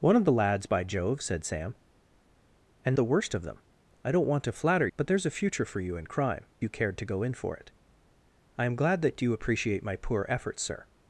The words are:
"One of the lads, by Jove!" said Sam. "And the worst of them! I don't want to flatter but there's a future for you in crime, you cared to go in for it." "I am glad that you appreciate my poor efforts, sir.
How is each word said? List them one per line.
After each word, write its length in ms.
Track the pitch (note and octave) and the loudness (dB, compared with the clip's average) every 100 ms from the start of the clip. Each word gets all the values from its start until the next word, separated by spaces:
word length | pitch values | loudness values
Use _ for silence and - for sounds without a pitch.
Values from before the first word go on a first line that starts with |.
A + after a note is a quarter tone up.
"One 140 | D3 | 6
of 100 | A#3 | 6
the 60 | F3+ | 6
lads, 340 | A#2+ G2+ G2+ | 4 4 2
by 200 | - F#2+ | 0 0
Jove!" 380 | F#2 F#2+ F2+ C#3 | 0 -2 0 -2
said 220 | - E2+ | -4 -4
Sam. 320 | - D#2 F2+ - _ _ _ _ _ _ _ _ _ _ C3 | -4 -6 -6 -10 _ _ _ _ _ _ _ _ _ _ 0
"And 100 | |
the 80 | C3 | 2
worst 300 | A#2 D#3+ - | 4 2 2
of 80 | F#2+ | -4
them! 220 | D#2+ G#1 _ _ _ _ | -6 -12 _ _ _ _
I 80 | A#2+ | 0
don't 160 | E3+ C#3 | 2 2
want 160 | C#3+ | 0
to 80 | A#2+ | -2
flatter 360 | - D#3 F3+ A#2 - | 0 2 4 2 0
but 100 | C#3+ | 0
there's 180 | F#3+ | 2
a 60 | E3 | 0
future 340 | - G3+ - | -2 -2 -2
for 140 | A#2 G2+ | -4 -2
you 180 | F#2 E2+ | -4 -6
in 100 | D#2+ | -6
crime, 360 | - C3+ E2+ - _ | -2 -2 -2 -10 _
you 80 | A2+ | -6
cared 260 | - A2 G2 | -2 -4 -2
to 80 | |
go 180 | G2+ F#2+ | -4 -2
in 120 | A#2+ | -2
for 200 | B2+ F#2 | -4 -6
it." 160 | E2 - _ _ _ _ _ _ _ _ - | -8 -14 _ _ _ _ _ _ _ _ -4
"I 80 | |
am 100 | B2 | -2
glad 280 | A#2+ D3+ F#3 | 2 0 2
that 180 | D#3 - | 0 2
you 140 | A#2+ | 0
appreciate 480 | A2 - A2 A2+ G2 | 0 0 0 0 -2
my 120 | G#2+ | -2
poor 300 | F#2+ - A2 - | -6 -2 -2 0
efforts, 360 | B2+ G#2+ - | -4 -4 -6
sir. 240 | - - - _ | -6 -8 -10 _